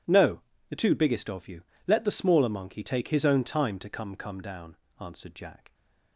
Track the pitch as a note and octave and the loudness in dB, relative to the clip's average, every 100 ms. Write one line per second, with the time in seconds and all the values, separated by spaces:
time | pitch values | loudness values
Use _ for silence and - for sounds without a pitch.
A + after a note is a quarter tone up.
0 | - F#3+ C#3+ F2 _ _ _ - G#3+ C#3 | 6 6 6 2 _ _ _ -2 2 2
1 | D3+ A#2+ - F#2+ - F2 _ _ - A3 | 2 0 -4 -8 -10 -16 _ _ 0 2
2 | A3 - F#3 E3 A#2+ G2+ F#2 - - B2+ | 2 -2 4 4 4 0 -8 -10 -4 -4
3 | - D3+ D3 C#3 B2 D3+ B2+ G2 G#2 - | -2 0 4 2 2 -2 -2 -4 -10 -10
4 | G#2 F#2 G#2+ F#2+ G2 F#2 E2 E2+ _ _ | -10 -10 -10 -10 -10 -12 -14 -18 _ _
5 | F#2 E2+ F2 - E2+ - - _ _ _ | -12 -12 -16 -14 -16 -16 -20 _ _ _
6 | _ | _